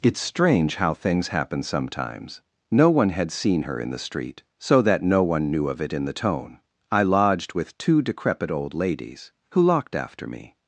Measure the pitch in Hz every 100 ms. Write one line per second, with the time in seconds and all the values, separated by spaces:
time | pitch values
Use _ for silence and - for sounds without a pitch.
0 | 120 - - - 175 107 80 - 90 78
1 | 98 90 87 82 69 71 67 76 65 -
2 | 62 57 - - _ _ _ 113 165 151
3 | 101 87 85 - 107 87 67 60 58 64
4 | - 76 64 - _ _ - 135 107 87
5 | 92 95 87 80 76 76 71 69 76 76
6 | 69 71 107 73 69 - _ _ _ 104
7 | 98 95 101 92 - 85 - _ - 156
8 | 135 - 120 - - 76 71 76 92 76
9 | 58 - - _ _ 180 175 165 - 73
10 | 65 - 57 58 58 _